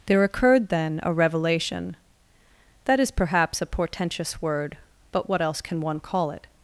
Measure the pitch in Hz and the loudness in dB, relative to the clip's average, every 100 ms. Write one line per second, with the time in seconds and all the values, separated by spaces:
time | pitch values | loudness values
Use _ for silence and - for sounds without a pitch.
0 | - 196 196 - 254 262 208 170 160 156 | 4 4 4 4 6 6 4 -2 0 -2
1 | - 165 165 160 160 165 - 180 180 165 | -2 2 2 2 0 0 -2 -6 -8 -12
2 | _ _ _ _ _ _ _ _ - 262 | _ _ _ _ _ _ _ _ 0 2
3 | 269 - 175 175 165 - 170 - 170 - | 2 0 2 2 2 -2 -6 -4 -4 -4
4 | 175 - 170 - 160 147 147 - - _ | -6 -4 -8 -6 -4 -4 -6 -10 -20 _
5 | _ 185 - 185 160 151 - 165 156 151 | _ -6 -2 -2 -2 -4 -6 -4 -4 -6
6 | - 190 156 151 - _ | -4 -2 -2 -6 -16 _